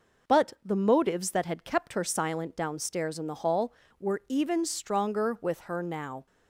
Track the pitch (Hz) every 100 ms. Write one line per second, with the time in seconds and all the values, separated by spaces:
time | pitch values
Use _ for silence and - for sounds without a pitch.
0 | _ _ _ 285 - - 185 196 202 277
1 | 233 175 185 190 170 165 - 302 - 208
2 | 175 - 160 160 165 - 160 156 - 185
3 | 160 160 156 147 170 170 240 _ _ _
4 | 196 196 _ 269 302 339 330 - - 202
5 | 208 214 220 233 175 165 - 175 175 156
6 | 147 131 - _